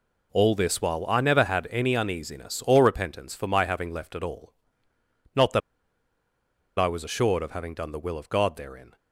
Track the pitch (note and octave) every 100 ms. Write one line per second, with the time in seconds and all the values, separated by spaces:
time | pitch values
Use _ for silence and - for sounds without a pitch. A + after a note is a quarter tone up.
0 | _ _ _ F#2+ G#2+ G2+ F2+ - F2+ D#2+
1 | F#2 A#2 C#3 C#3 G2 F#2 F2+ A#2 B2+ B2
2 | G#2 F2 D2+ C#2+ - - - C3 B2 G2+
3 | F2 D2+ C2 - G2+ G2 F2+ F2 F2 E2
4 | D#2 F2 F2 - - _ _ _ _ _
5 | _ _ _ C3+ C3 G#2+ _ _ _ _
6 | _ _ _ _ _ _ _ - F2+ E2+
7 | D#2 - A#2+ F2 D#2 F2+ E2+ E2 D#2+ D#2
8 | E2+ D#2+ - G2+ G2+ D2+ C#2 C2 - _
9 | _